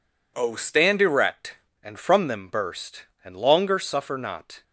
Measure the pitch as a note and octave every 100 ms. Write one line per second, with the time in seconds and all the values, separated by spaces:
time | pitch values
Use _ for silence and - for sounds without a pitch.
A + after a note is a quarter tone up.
0 | _ _ _ B2 A#2+ A2 - D3+ F3+ G3+
1 | G3 C#3 G2 - - - _ _ G#2 G#2+
2 | - G3+ D#3+ G#2+ F#2 G#2+ F#2 - - -
3 | - _ F#2+ F#2 A#2+ E3 G3 F#3+ - C#3+
4 | - C3+ A#2 E2+ - - _